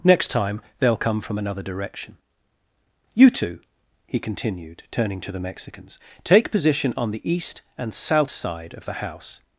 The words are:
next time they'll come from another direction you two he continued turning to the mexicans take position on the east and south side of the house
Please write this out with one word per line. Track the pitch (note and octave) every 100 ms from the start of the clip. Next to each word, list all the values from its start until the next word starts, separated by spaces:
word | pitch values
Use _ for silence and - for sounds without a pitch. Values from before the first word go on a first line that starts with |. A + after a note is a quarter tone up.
next | F3+ F3 -
time | B2 G2+ G#2 - _
they'll | B2 A2+
come | - G#2+
from | - G#2
another | G2+ G2
direction | F#2 F#2+ G2 - - - _ _ _ _ _ _ _ _ _
you | G#3 C4
two | - F2 F2 _ _ _ _
he | _ A#2+
continued | - G2+ A2+ F2+ D#2+ E2+ -
turning | - G#2+ F#2+
to | -
the | F#2
mexicans | F2+ - - - - - - -
take | - G3 A3+
position | G3+ D3 D3 C3 B2
on | A#2
the | G#2+ -
east | F3 - - _ -
and | A2+
south | - - D#3 C#3+
side | - F#2+ E2 E2
of | -
the | -
house | F#2 F#2+ E2 - - _